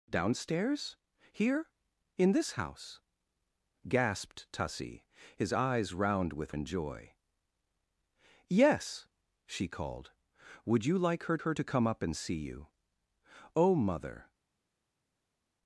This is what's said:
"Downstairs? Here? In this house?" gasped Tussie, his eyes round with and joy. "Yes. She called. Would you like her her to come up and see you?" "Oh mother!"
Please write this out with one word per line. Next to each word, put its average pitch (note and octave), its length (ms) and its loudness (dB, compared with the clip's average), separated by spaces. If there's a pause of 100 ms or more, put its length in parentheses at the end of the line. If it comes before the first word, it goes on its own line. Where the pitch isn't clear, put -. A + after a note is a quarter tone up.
"Downstairs? D#3+ 880 -2 (340)
Here? C4+ 380 0 (480)
In F#3 140 6
this D4+ 220 2
house?" - 480 -8 (880)
gasped A2+ 640 -2
Tussie, B1+ 540 -6 (320)
his A2+ 160 0
eyes A#2 400 0
round F#2+ 400 0
with D2 220 -6
and D2 160 -4
joy. D2 480 -6 (1300)
"Yes. - 580 4 (400)
She F2+ 220 -4
called. C2+ 420 -8 (540)
Would A2 200 2
you F3+ 140 2
like E3+ 260 0
her E3 160 0
her D#3+ 120 -2
to D3 100 -2
come A#2+ 240 2
up A2 160 -2
and E2 140 -2
see E2+ 220 -4
you?" C#2 280 -10 (880)
"Oh F3+ 180 6
mother!" D#2+ 560 -2 (1400)